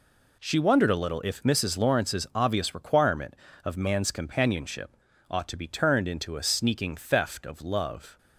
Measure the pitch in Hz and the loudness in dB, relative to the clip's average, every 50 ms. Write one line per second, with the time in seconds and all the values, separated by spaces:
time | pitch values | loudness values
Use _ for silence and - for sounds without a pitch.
0 | _ _ _ _ _ _ _ _ - - - 156 151 190 262 285 214 117 95 85 | _ _ _ _ _ _ _ _ -6 0 0 2 4 6 6 6 6 4 4 2
1 | 87 85 82 80 - 98 90 - - 131 147 - - 95 82 92 107 131 135 120 | 0 -2 -2 -2 -4 -4 -6 0 2 2 2 2 0 -2 -2 0 2 2 2 2
2 | 104 - - 92 - - _ 110 123 123 110 101 90 - - - - - - 151 | 0 0 -4 -4 -6 -4 _ 0 0 2 2 0 -2 -4 -8 -10 0 4 4 6
3 | 151 117 82 76 69 - - _ - - - - _ 101 87 92 95 95 101 101 | 6 4 2 0 -6 -10 -12 _ -20 -20 -20 -8 _ -6 -4 -2 0 0 0 0
4 | 101 - - - 82 80 - 131 127 123 101 82 69 - - - - - _ _ | 0 -2 -4 -6 -10 -4 0 0 2 2 2 -2 -4 -8 -10 -12 -12 -14 _ _
5 | _ _ _ _ _ _ - 92 87 - - 87 87 82 - - 160 160 143 117 | _ _ _ _ _ _ -6 -6 -4 -6 -10 -10 -10 -12 -4 0 2 4 4 2
6 | 92 87 85 78 - - 80 73 73 - - - 117 120 110 - 98 90 78 - | 2 -2 -4 -6 -6 -8 -8 -6 -4 -2 -2 0 0 0 0 0 -4 -6 -6 -10
7 | - - 139 117 80 - - - - 67 78 - 78 87 98 104 85 69 - - | -2 0 2 2 2 -2 -8 -14 -14 -14 -14 -12 -8 -4 -4 -2 -4 -4 -8 -12
8 | - - - _ _ _ _ | -18 -20 -20 _ _ _ _